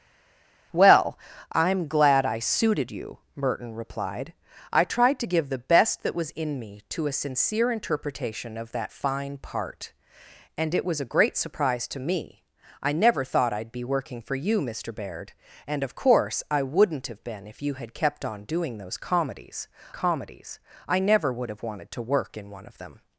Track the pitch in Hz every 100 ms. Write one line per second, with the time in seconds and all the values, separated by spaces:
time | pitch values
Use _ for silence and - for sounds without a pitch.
0 | _ _ _ _ _ _ _ 165 196 139
1 | - - - - - 160 170 190 151 151
2 | 147 135 131 117 - - 226 180 131 101
3 | 57 - _ - 135 - 120 110 113 -
4 | 95 98 147 _ _ - - 156 180 -
5 | 247 277 202 170 139 131 - 170 214 -
6 | 196 170 160 - 156 139 107 101 _ -
7 | 151 - 139 127 - 214 240 226 - 151
8 | 147 - 120 110 117 110 113 120 110 -
9 | 139 135 139 139 - 113 92 - - _
10 | _ - - - _ - 160 170 180 151
11 | 127 156 226 - 156 - 139 123 - 135
12 | 135 185 98 - _ _ - - 143 151
13 | 226 170 131 151 123 107 113 123 120 135
14 | - 120 - 135 165 220 131 110 - 110
15 | 101 85 101 _ - - - 147 135 -
16 | 262 190 107 - - 147 135 156 208 147
17 | - 104 120 104 101 - 143 131 120 -
18 | 151 - 123 104 104 170 156 110 92 -
19 | - 180 143 90 62 - - _ - -
20 | 180 156 110 - - - _ - - 185
21 | 190 214 156 120 120 107 117 104 95 -
22 | 113 135 98 110 101 98 101 - 87 92
23 | _